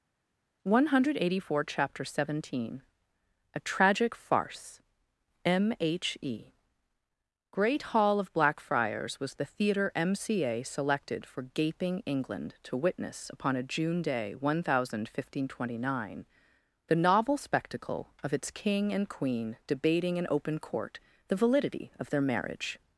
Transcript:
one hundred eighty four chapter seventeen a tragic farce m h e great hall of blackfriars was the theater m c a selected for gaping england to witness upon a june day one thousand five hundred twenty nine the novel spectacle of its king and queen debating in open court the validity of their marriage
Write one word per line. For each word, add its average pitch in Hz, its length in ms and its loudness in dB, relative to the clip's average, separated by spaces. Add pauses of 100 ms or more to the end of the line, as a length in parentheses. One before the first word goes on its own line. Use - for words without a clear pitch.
(640)
one 233 240 6
hundred 277 300 4
eighty 180 280 0
four 147 200 0
chapter - 400 -2
seventeen 143 760 -4 (720)
a 151 40 -4
tragic 202 560 4
farce - 680 -2 (640)
m 190 380 2
h 165 400 -2
e 110 320 -8 (1000)
great 233 300 2
hall 208 380 4
of 196 160 -4
blackfriars 127 840 2
was 135 140 -4
the 143 140 -4
theater 196 480 0
m 180 200 0
c 196 300 -2
a 117 160 -2
selected 139 640 -2
for - 160 -10
gaping 165 640 -2
england 107 600 -4
to - 120 -6
witness - 540 -4
upon 131 240 -2
a 127 80 -2
june 165 400 -2
day 117 320 -2
one 147 260 0
thousand 127 460 0
five - 260 -8
hundred 135 160 -2
twenty 120 420 -4
nine 113 360 -6 (600)
the 160 80 4
novel 202 400 4
spectacle - 720 -4 (160)
of 143 80 0
its - 180 -4
king 202 420 -2
and 196 160 -2
queen 117 500 -2 (100)
debating 170 480 2
in 175 120 -2
open 156 300 0
court - 400 -6 (300)
the 196 80 2
validity 240 640 2
of - 100 -6
their 143 140 2
marriage - 560 -2 (160)